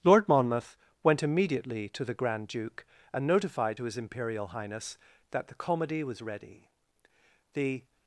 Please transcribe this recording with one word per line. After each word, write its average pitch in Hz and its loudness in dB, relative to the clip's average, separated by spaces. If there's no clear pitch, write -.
Lord 202 8
Monmouth 120 2
went 156 6
immediately 143 -2
to - -8
the 117 -4
Grand 110 -2
duke, - -10
and 135 -2
notified 147 0
to 127 -10
his 117 -6
Imperial 113 -6
Highness 107 -10
that 127 -4
the - -18
comedy 160 -2
was 120 -8
ready. 104 -12
The 135 -2